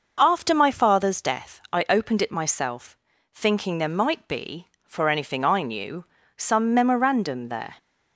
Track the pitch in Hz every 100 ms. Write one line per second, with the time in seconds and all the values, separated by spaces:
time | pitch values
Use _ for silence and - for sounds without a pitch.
0 | _ - 294 349 - 311 285 - 226 196
1 | 196 185 143 127 - - - 175 - 208
2 | - 214 196 165 160 - 135 120 - _
3 | _ _ _ - 214 208 196 165 156 175
4 | 254 320 _ 135 - 165 - _ _ -
5 | 156 151 139 131 139 196 139 107 101 160
6 | - _ _ - - 220 226 240 247 247
7 | 262 262 160 127 120 117 117 - _ _
8 | _